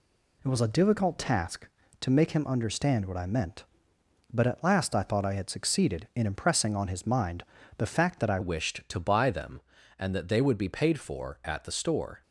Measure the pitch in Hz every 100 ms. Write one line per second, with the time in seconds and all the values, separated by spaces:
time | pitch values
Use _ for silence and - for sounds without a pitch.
0 | _ _ _ _ 135 127 113 156 196 208
1 | 185 - - 110 85 - - _ _ _
2 | - 135 160 160 139 127 113 - 143 120
3 | 95 90 90 123 87 - - _ _ _
4 | _ _ _ 117 120 - 170 196 127 110
5 | 95 104 98 98 95 95 - - 175 85
6 | - - 110 98 175 156 110 101 98 92
7 | 110 127 90 87 - - - - 110 -
8 | 175 - 110 95 87 80 - - _ -
9 | 82 104 131 80 64 65 _ _ - -
10 | 95 92 87 110 139 107 95 - 156 156
11 | - 65 65 71 - 76 - - - 143
12 | 67 - _